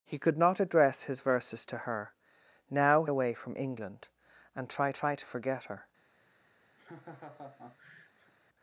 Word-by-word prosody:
He 150 - -9
could 160 +1 +2
not 175 +3 +4
address 160 -8 +4
his 135 -1 -5
verses 125 -4 0
to - - -7
her, 110 -4 -6 0.6
now. 145 +3 +5
Away 130 -5 0
from - - -12
England, 130 -5 -8 0.5
and 130 -2 -8
try 140 -1 0
try 145 0 -1
to - - -9
forget 125 +1 -5
her. - - -13
135 Hz, 125 wpm, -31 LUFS, 125-150 Hz, 0.6 s, now